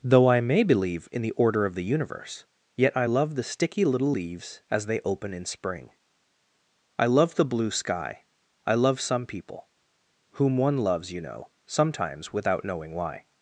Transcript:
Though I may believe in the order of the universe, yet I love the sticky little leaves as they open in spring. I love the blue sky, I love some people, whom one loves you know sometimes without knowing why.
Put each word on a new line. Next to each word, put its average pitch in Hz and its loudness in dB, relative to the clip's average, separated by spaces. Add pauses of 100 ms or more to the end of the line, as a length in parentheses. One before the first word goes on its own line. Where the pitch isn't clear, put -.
Though 127 8
I 123 4
may 139 2
believe 95 0
in 120 -4
the 113 -2
order 110 2
of 92 -4
the 90 -4
universe, - -6 (300)
yet 127 2
I 127 0
love 135 0
the 123 -4
sticky - -2
little 131 2
leaves 87 -6
as 107 -2
they 110 -2
open 98 -4
in 90 -10
spring. 82 -8 (1080)
I 120 4
love 143 4
the 160 4
blue 113 -2
sky, 82 -6 (420)
I 110 2
love 131 2
some 123 -4
people, - -14 (640)
whom 135 2
one 139 2
loves 92 0
you 87 -8
know 60 -12 (160)
sometimes 87 -2
without 98 -2
knowing 80 -8
why. 82 -6 (140)